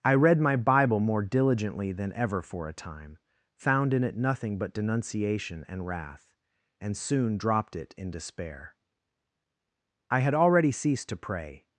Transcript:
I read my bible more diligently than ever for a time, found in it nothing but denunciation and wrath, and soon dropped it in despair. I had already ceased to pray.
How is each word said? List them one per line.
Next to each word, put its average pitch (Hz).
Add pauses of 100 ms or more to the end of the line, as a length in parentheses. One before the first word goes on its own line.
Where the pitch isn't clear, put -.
I 135
read 156
my 143
bible 127
more 107
diligently 104
than 98
ever 101
for 85
a 78
time, 76 (360)
found 135
in 127
it 120
nothing 120
but 95
denunciation 107
and 92
wrath, 80 (460)
and 101
soon 123
dropped 110
it 80
in 95
despair. 78 (1300)
I 127
had 135
already 165
ceased 135
to -
pray. 78 (120)